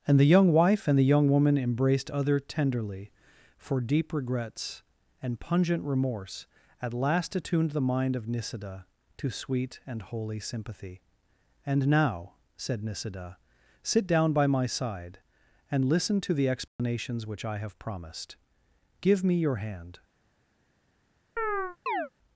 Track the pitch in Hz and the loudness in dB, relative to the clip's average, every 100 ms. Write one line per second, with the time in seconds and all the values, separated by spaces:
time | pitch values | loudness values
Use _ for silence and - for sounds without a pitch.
0 | - 143 143 180 190 156 175 208 - 139 | 6 6 8 8 8 6 4 2 4 4
1 | 135 147 143 143 147 143 123 117 135 135 | 6 6 6 4 4 2 0 0 2 2
2 | - 143 139 143 - - 143 123 107 95 | -2 -4 0 0 -2 -2 0 0 -4 -8
3 | 101 _ _ _ _ _ - 135 120 151 | -12 _ _ _ _ _ -4 -4 0 0
4 | 160 151 123 123 113 - - - _ _ | 0 -6 -4 -4 -6 -10 -12 -14 _ _
5 | _ _ 127 117 - 175 170 170 147 135 | _ _ -6 -6 -2 0 2 0 0 0
6 | 131 110 95 - - _ _ _ 123 120 | 0 -4 -8 -14 -18 _ _ _ -6 -2
7 | 139 175 - 185 - 165 160 143 131 127 | 0 0 -2 -6 -2 0 0 0 0 2
8 | 131 127 110 120 - 107 101 95 - _ | 0 -2 -4 -4 -4 -8 -10 -12 -16 _
9 | _ - 139 - - 127 131 - - 113 | _ -6 -6 -6 -4 -4 -4 -10 -10 -10
10 | 98 117 110 107 - 117 107 107 95 90 | -8 -6 -6 -6 -6 -8 -8 -12 -14 -14
11 | _ _ _ _ _ _ - 139 135 151 | _ _ _ _ _ _ -2 2 4 4
12 | 143 87 - _ _ - - 117 107 101 | 4 -2 -12 _ _ -12 -6 -4 -4 -6
13 | 110 92 87 90 _ _ _ _ - 226 | -8 -8 -12 -16 _ _ _ _ 0 0
14 | 185 165 160 147 143 135 127 - 123 95 | 4 2 4 4 4 2 0 -2 -6 -6
15 | 87 92 _ _ _ _ _ 139 131 170 | -12 -18 _ _ _ _ _ 0 2 2
16 | - 202 - 151 131 127 - - 120 117 | 2 -2 0 0 0 -2 -8 -6 -4 -4
17 | - 117 110 104 113 104 107 _ - 95 | -4 -6 -6 -8 -6 -6 -8 _ -10 -8
18 | 82 - - - _ _ _ _ _ _ | -10 -14 -16 -18 _ _ _ _ _ _
19 | 185 196 180 175 156 117 107 90 87 90 | 2 2 2 2 0 -2 -4 -8 -14 -18
20 | _ _ _ _ _ _ _ _ _ _ | _ _ _ _ _ _ _ _ _ _
21 | _ _ _ 466 440 403 370 349 - 403 | _ _ _ -4 -2 -2 -4 -6 -4 -4
22 | 523 _ _ | -4 _ _